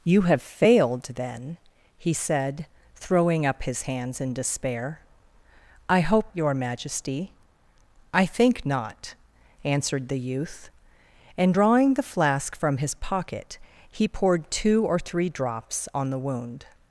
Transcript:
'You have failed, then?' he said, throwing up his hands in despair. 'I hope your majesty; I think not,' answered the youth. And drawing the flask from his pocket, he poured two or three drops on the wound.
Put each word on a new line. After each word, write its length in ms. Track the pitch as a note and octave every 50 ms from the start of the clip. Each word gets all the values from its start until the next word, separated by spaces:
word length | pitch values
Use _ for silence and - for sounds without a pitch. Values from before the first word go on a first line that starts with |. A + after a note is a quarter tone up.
| _
'You 200 | E3 F3 G#3 F#3+
have 180 | F3 D#3+ B2
failed, 680 | - - - - - G#3+ B3 A3+ D3 A#2 B2 B2 - - A#2+
then?' 420 | B2+ B2 B2 A#2+ A#2+ B2 C#3+ E3 - _ _ _ _ _ _ _
he 180 | _ - E3+ D#3
said, 520 | - - - D#3+ C#3+ C3+ C#3 C#3 D3+ D#3 _ _ _ _ _ _
throwing 500 | - - - F#3 F3 E3+ E3+ E3 D#3+ D3+
up 180 | C3+ C3 - -
his 200 | C3 B2 - -
hands 360 | - C3 B2+ B2 B2+ B2+ -
in 140 | C#3 C3 B2
despair. 680 | B2+ B2+ - - - - C3 A#2+ A#2 A#2+ C#3+ D#3+ - _ _ _ _ _ _ _ _ _ _ _ - _ _ - - _ -
'I 100 | F#3 F#3
hope 320 | E3 E3 G#3+ A3 G#3+ - -
your 180 | F3 D#3 D3
majesty; 800 | C3+ C3 B2+ B2 B2 - - D3 - - - D3 C3+ C#3+ F#3+ - - _ _ _ _ _ _ _ _ _ _ _ _ - _ _
I 140 | - F3+ F#3+
think 400 | - - - A#3 B3+ A#3+ - -
not,' 480 | C#3 C#3 C3 A2+ G#2+ - _ - - - _ _ _ _ _ _ _ _ _ -
answered 440 | C#3+ C#3+ C#3+ - - D3 C#3 B2+ B2
the 100 | C#3 C3
youth. 500 | B2 B2+ B2+ C3 D#3 - - - - - _ _ _ _ _ _ _ _ _ _ _ - - -
And 160 | F#3 F#3
drawing 420 | E3+ G3 G3+ G#3+ A#3 B3+ C4+ C#4 C4
the 80 | D4
flask 540 | C4 - - F3+ D#3+ C#3+ C#3 C#3 - - -
from 220 | - - D#3+ D3+ B2
his 180 | D3 C#3+ -
pocket, 640 | - - - C#4+ C#4+ - - - G#2 - _ - - - _ - - - -
he 200 | - - A3 G#3
poured 420 | - - G3+ F#3+ F3+ E3+ D3+ -
two 340 | - - - G#3+ G#3+ A3 A3
or 140 | - E3+ F3
three 320 | - - - F3 F3+ F3+
drops 580 | - - C3 B2 A2+ A2+ - _ - - - - -
on 160 | C#3+ C3+ C3+
the 80 | C3+ C3
wound. 480 | C3 C#3 C3 A#2+ A#2+ A#2+ A#2+ C3+ - - - _ _ _